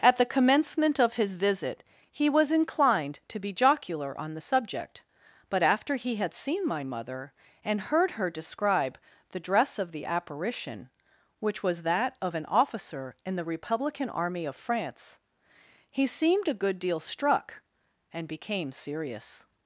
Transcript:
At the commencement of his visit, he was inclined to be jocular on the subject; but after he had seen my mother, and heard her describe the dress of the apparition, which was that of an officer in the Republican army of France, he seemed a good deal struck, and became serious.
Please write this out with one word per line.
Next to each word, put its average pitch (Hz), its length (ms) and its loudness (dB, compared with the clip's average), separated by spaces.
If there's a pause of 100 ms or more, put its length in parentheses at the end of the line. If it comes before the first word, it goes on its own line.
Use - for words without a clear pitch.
At 247 140 8
the 247 80 4
commencement 277 720 4
of 233 140 4
his 202 220 0
visit, 180 480 0 (280)
he 294 160 0
was 294 240 4
inclined 247 760 2
to - 120 -8
be 196 120 -4
jocular 180 680 0
on 156 160 -6
the 160 80 -8
subject; 208 640 -2 (480)
but 185 140 2
after 208 320 2
he 247 220 -4
had 247 180 -2
seen 359 320 -2
my 160 160 -2
mother, 131 500 -8 (320)
and 208 160 -2
heard 330 300 2
her 196 180 -2
describe 160 680 -2 (320)
the 185 80 -8
dress 190 400 2
of 175 140 -4
the 147 120 -8
apparition, 151 840 -4 (480)
which 214 240 -2
was 175 180 0
that 170 400 0
of 175 140 -4
an 156 100 -4
officer 180 720 -2 (100)
in 190 120 -2
the 170 80 -4
Republican 226 680 -2
army 175 340 -4
of 139 100 -6
France, - 600 -6 (720)
he 269 160 0
seemed 339 420 2
a 214 140 -2
good 190 180 0
deal 175 200 0
struck, - 640 -2 (500)
and 165 140 -6
became 156 440 -6
serious. 143 760 -8 (200)